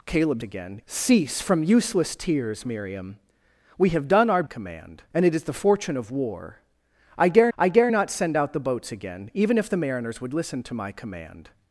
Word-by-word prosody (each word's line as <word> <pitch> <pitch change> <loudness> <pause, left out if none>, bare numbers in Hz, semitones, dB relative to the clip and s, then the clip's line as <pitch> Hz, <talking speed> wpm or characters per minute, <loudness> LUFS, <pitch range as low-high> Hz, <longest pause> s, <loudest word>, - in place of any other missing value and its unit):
Caleb 155 -8 0
again. 100 -1 -12
"Cease 210 - +2
from 180 -6 +1
useless 205 -5 +2
tears, 130 - -4
Miriam. 100 -3 -9 0.6
We 190 +1 +4
have 160 -5 -2
done 220 +3 +5
our 180 -3 +3
command 85 - -14
and 170 +3 +2
it 175 - +5
is 160 0 -3
the 150 - -5
fortune 200 -6 +1
of 120 -2 -8
war. 130 -5 -7 0.6
I 170 +2 +5
dare 230 +5 +6
I 175 +1 +3
dare 235 +4 +5
not 205 -4 +1
send 165 -5 -1
out 145 -2 0
the 155 - -4
boats 130 -4 -5
again 100 -1 -12
even 215 +4 +2
if 215 +1 -1
the 200 - 0
mariners 125 - -4
would 125 +2 -9
listen 160 -6 -4
to 120 - -12
my 100 -4 -7
command. 85 -6 -15
145 Hz, 195 wpm, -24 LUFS, 110-180 Hz, 0.6 s, dare